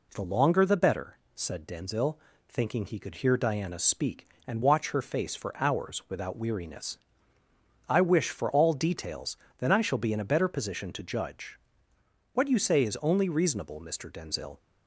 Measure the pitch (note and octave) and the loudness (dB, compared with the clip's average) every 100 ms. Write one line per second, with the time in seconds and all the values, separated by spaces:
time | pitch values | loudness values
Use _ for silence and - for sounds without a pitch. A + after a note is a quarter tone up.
0 | _ - F2+ G2+ D3 F3 F#3+ G3 E3 F2+ | _ -6 -2 4 6 6 4 4 4 2
1 | C#2 _ _ - - F2 D#2 E2+ F#2 G#2+ | -6 _ _ -10 -6 -6 -8 -8 -4 0
2 | C#3 D3+ _ _ _ - A#2 A#2+ G2+ G#2 | 0 -2 _ _ _ -4 -2 -2 -4 -6
3 | F#2+ - C3 B2+ A#2+ G#2 G2 F2+ - - | -8 0 2 4 2 -2 -4 -2 -2 0
4 | C#3 - _ _ - A2+ B2+ D3+ - C#3+ | -2 -2 _ _ -8 0 4 4 2 -4
5 | - C3+ F#2 - - - C#3+ A#2+ - - | -2 -4 -4 -6 -8 0 0 0 -4 -10
6 | _ F2+ F#2 G#2 A2+ G#2 E2 C#2+ - - | _ -6 -6 -4 -2 -2 -6 -10 -10 -12
7 | _ _ _ _ _ _ _ _ - D3+ | _ _ _ _ _ _ _ _ 2 2
8 | F3+ F3 - - A2+ C#3+ E3 C#3 D#3 F3 | 6 4 2 -4 0 4 4 4 0 0
9 | F2+ C#2+ - - - _ B2+ G#3 - B2 | -6 -8 -10 -12 -18 _ 2 2 2 0
10 | A2 G#2+ G#2 D#3 F#3 C#3+ G#2 F2 F#2+ - | 0 -2 0 2 2 -2 -6 -6 -8 -8
11 | F2+ A#2 D#2 - - - _ _ _ _ | -6 -4 -4 -8 -18 -18 _ _ _ _
12 | _ _ _ - C#4 A#3 - D#3 A#2 G2 | _ _ _ -2 2 2 4 4 4 0
13 | D3+ G3 F#3+ D3+ F3 A#2 D#2 D2+ E2 - | 2 2 2 2 0 0 -6 -10 -10 -10
14 | - E2+ D#2+ D2 C#2+ C#2+ _ _ | -10 -12 -8 -8 -8 -12 _ _